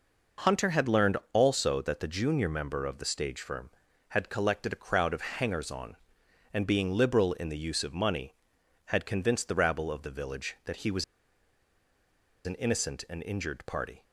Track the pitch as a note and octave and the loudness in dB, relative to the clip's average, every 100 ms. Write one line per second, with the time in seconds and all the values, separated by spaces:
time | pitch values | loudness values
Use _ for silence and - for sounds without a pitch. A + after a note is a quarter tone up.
0 | _ _ _ - - G3 G3 D#3 C3 A2 | _ _ _ 0 2 2 2 0 4 6
1 | G2+ F#2 _ G#2+ C3+ - - C#2 C2+ D2 | 6 2 _ 4 6 4 2 2 -2 -4
2 | D#2+ F2 B2+ D#3 F#2 D#2 D2 C#2+ C#2 C2+ | -4 -2 0 0 0 -2 -4 -4 -4 -6
3 | C2+ - C#2+ B1+ - C2+ B1+ _ _ _ | -6 -4 -4 -6 -10 -10 -10 _ _ _
4 | _ G#2+ F#2+ - G#2 G2+ G#2+ - - G2 | _ -4 -2 -2 0 0 -4 -6 0 2
5 | E2+ E2+ - - B2 E2+ D2 C2 A#1+ - | 2 -2 -6 -4 -2 -2 -4 -8 -10 -14
6 | _ _ _ _ _ G#2 G2 G2+ F#2+ G2 | _ _ _ _ _ -4 2 2 2 2
7 | B2+ B2 F#2 F2 E2 D2+ D#2+ - D2+ D#2+ | 4 4 4 0 -4 -4 -4 -4 -4 0
8 | G#2+ D#2+ B1+ _ _ _ _ _ - G#2 | 0 0 -6 _ _ _ _ _ -2 -2
9 | - G2 G#2 A#2+ - F2+ E2 D#2 D#2 D2+ | 0 0 2 0 0 4 4 2 -2 -4
10 | D2 C2+ C2+ C2+ - - - E2+ A2 F#2+ | -6 -6 -6 -6 -8 -8 -10 -4 -2 -2
11 | - _ _ _ _ _ _ _ _ _ | -4 _ _ _ _ _ _ _ _ _
12 | _ _ _ _ F#2 F2+ A#2+ G#2+ - C2+ | _ _ _ _ -8 -4 0 0 -2 -6
13 | - E2+ F2 G2+ E2 C#2 - D2+ B1+ - | -10 -8 -4 -4 -4 -6 -6 -6 -6 -10
14 | _ | _